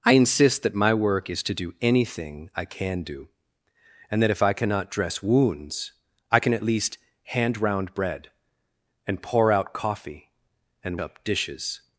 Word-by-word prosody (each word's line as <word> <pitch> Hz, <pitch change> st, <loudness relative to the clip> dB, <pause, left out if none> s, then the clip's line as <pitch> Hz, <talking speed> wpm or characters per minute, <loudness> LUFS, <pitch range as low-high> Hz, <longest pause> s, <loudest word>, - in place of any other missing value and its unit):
I -, -, +8 dB
insist 130 Hz, +1 st, +6 dB
that -, -, 0 dB
my 105 Hz, +2 st, +4 dB
work 100 Hz, -3 st, 0 dB
is 90 Hz, -, -3 dB
to -, -, -2 dB
do 85 Hz, -1 st, -7 dB
anything 85 Hz, -11 st, 0 dB
I -, -, -4 dB
can 95 Hz, -2 st, -5 dB
do; 75 Hz, -3 st, -12 dB, 0.8 s
and 105 Hz, -, -1 dB
that 110 Hz, -, +4 dB
if 100 Hz, -, -3 dB
I 100 Hz, -, +5 dB
cannot 100 Hz, -2 st, -2 dB
dress 100 Hz, -2 st, -3 dB
wounds 100 Hz, -, +1 dB, 0.4 s
I -, -, +8 dB
can 120 Hz, -, +2 dB
at 110 Hz, -, -3 dB
least 110 Hz, -2 st, 0 dB, 0.3 s
hand 120 Hz, -3 st, -1 dB
round 95 Hz, -3 st, -1 dB
bread 95 Hz, -2 st, -4 dB, 0.8 s
and 95 Hz, -2 st, -4 dB
pour 115 Hz, -2 st, +3 dB
out 100 Hz, -2 st, +1 dB
coffee 100 Hz, -8 st, -7 dB, 0.5 s
and 90 Hz, -2 st, -6 dB
up -, -, -9 dB
dishes. -, -, -3 dB
105 Hz, 165 wpm, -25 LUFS, 90-115 Hz, 0.8 s, I